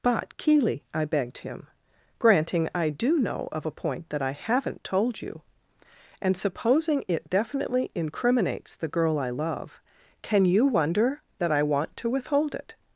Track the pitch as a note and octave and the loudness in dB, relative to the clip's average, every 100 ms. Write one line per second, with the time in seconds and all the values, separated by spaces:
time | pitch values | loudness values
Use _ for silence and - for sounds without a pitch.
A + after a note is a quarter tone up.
0 | B3 A3+ - - - D4+ G#3+ A#2 _ D#3+ | 0 -2 -4 -4 2 4 4 -2 _ -4
1 | D#3 D3+ B2 - A#2+ B2 C#3 _ _ _ | 0 0 -2 -6 -10 -10 -14 _ _ _
2 | _ _ A#3 F3+ E3 E3+ E3 F3+ D#3+ D3 | _ _ 4 4 2 -2 0 0 -2 0
3 | A#3+ E4 F3+ B2+ - D#3 D3+ - D#3+ C3+ | 0 2 0 -2 -6 -6 -6 -4 -4 -4
4 | - D3 C3+ C#3 - B3 F#3+ - - F#3+ | -6 -4 -2 -4 -2 -2 -2 -8 -2 0
5 | B3 A3 - - _ _ _ _ _ - | 0 -2 -10 -12 _ _ _ _ _ -20
6 | - - F#3+ F#3 F#3+ - A3+ C#4+ D#4 C#4+ | -20 -4 -2 0 -2 -2 2 2 2 -2
7 | - E3+ - F#3 A3+ C4+ - B3+ B3+ - | 0 -4 0 -2 0 -4 -2 -2 -2 -4
8 | D#3 - A#3+ B3+ E3 A2+ - - D#3 E3+ | -4 0 0 2 0 -2 -8 -8 -4 0
9 | E3 D3+ B2+ B2 D#3+ C#3+ - - _ _ | 0 0 -2 -2 -4 -4 -8 -14 _ _
10 | _ _ - G#3 F#3 F#3+ C4+ A3 D3+ F3+ | _ _ 0 4 6 4 4 2 2 2
11 | A#3+ C#4+ _ _ E3+ D3 D3 C#3+ D#3 - | 0 -2 _ _ 0 2 2 0 -2 -4
12 | A#3 B3+ - C#4+ D4+ - - - _ | -2 -2 0 0 0 -6 -10 -20 _